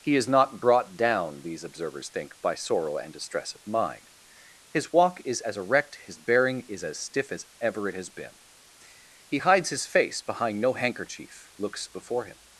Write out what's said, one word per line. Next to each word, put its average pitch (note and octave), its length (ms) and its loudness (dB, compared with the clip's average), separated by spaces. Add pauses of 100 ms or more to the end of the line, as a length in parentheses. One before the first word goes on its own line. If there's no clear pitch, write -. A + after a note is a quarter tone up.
He D3 140 2
is B2 120 4
not C3+ 320 4
"brought A#2+ 380 4
down," F2 460 2
these D#2+ 200 -8
observers D2+ 460 -8
think, D2+ 320 -8
by E2+ 140 0
sorrow D#2+ 420 -2
and D#2 160 -8
distress - 420 -8
of - 140 -16
mind. G#2 420 -2 (640)
His - 220 -4
walk F3+ 320 4
is B2 160 -2
as G#2 180 -6
erect, G#2+ 480 0
his - 140 -16
bearing B2+ 500 2
is F#2+ 140 -8
as D#2 160 -8
stiff - 340 -6
as - 140 -12 (120)
ever G#2 300 -2
it F#2 60 -6
has F#2 160 -10
been. C#2+ 240 -14 (920)
He C#3 120 -2
hides F3+ 320 4
his C#3 160 -6
face B2+ 360 0
behind G#2+ 380 -2
no B2 140 2
handkerchief, - 840 -6
looks - 300 -6
before A2+ 380 -8
him. - 140 -20 (200)